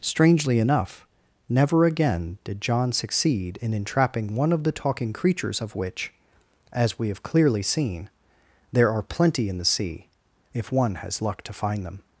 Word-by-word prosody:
Strangely 160 Hz, -6 st, +5 dB
enough, 115 Hz, -3 st, 0 dB, 0.4 s
never 145 Hz, +7 st, +4 dB
again 100 Hz, -, 0 dB
did 100 Hz, -1 st, -8 dB
John 120 Hz, +4 st, 0 dB
succeed 110 Hz, -, 0 dB
in 115 Hz, -2 st, -3 dB
entrapping 110 Hz, +1 st, -1 dB
one 145 Hz, +6 st, +2 dB
of 165 Hz, -3 st, +1 dB
the 155 Hz, -, +2 dB
talking 130 Hz, -7 st, -3 dB
creatures 180 Hz, +1 st, 0 dB
of 110 Hz, -1 st, -8 dB
which, 95 Hz, -1 st, -5 dB, 0.6 s
as 115 Hz, -5 st, 0 dB
we 115 Hz, -2 st, -2 dB
have 100 Hz, 0 st, -7 dB
clearly 145 Hz, -10 st, +3 dB
seen, 100 Hz, -, -2 dB, 0.6 s
there 120 Hz, -2 st, +6 dB
are 110 Hz, -1 st, -2 dB
plenty 160 Hz, -8 st, +1 dB
in 95 Hz, -2 st, -6 dB
the 90 Hz, -, -7 dB
sea, 90 Hz, -2 st, +1 dB, 0.5 s
if 115 Hz, -, -5 dB
one 125 Hz, -6 st, +1 dB
has 80 Hz, -, -6 dB
luck -, -, -4 dB
to -, -, -11 dB
find 105 Hz, -2 st, -4 dB
them! 95 Hz, +4 st, -12 dB
115 Hz, 165 wpm, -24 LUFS, 100-145 Hz, 0.6 s, there